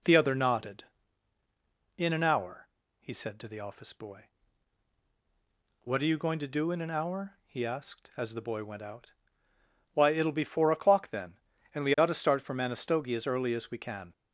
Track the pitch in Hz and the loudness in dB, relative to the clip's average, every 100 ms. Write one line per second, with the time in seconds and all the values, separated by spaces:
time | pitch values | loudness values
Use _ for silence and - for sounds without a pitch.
0 | - 165 139 135 131 117 104 98 - _ | 6 6 6 0 0 0 -4 -16 -20 _
1 | _ _ _ _ _ _ _ _ _ - | _ _ _ _ _ _ _ _ _ -4
2 | 170 160 165 139 90 - - _ _ _ | -2 2 2 2 0 -14 -20 _ _ _
3 | - 120 110 107 110 107 101 - 107 - | -10 -8 -8 -10 -12 -10 -10 -10 -12 -10
4 | 107 95 - _ _ _ _ _ _ _ | -14 -14 -20 _ _ _ _ _ _ _
5 | _ _ _ _ _ _ _ _ 120 131 | _ _ _ _ _ _ _ _ -4 0
6 | 151 156 160 160 139 143 160 175 165 156 | 0 0 -2 -4 -4 -2 -2 -2 -4 -4
7 | 165 190 196 _ _ 131 117 131 - - | -4 -6 -10 _ _ -4 -4 -4 -8 -14
8 | - - 113 113 110 110 107 104 104 117 | -14 -8 -6 -6 -6 -6 -6 -10 -12 -14
9 | - _ _ _ _ _ _ _ _ - | -20 _ _ _ _ _ _ _ _ 4
10 | 147 160 160 147 151 - 156 156 - 196 | 4 6 2 0 -2 2 4 6 6 6
11 | - 107 90 87 _ _ _ 147 143 139 | 4 -8 -8 -16 _ _ _ -4 2 4
12 | 165 165 160 139 - 127 127 120 - 160 | 4 2 2 2 0 -4 -2 -4 0 -2
13 | 127 117 139 127 127 117 - 120 - 101 | 0 -2 0 -2 0 -2 -4 -10 -8 -10
14 | 87 _ _ | -12 _ _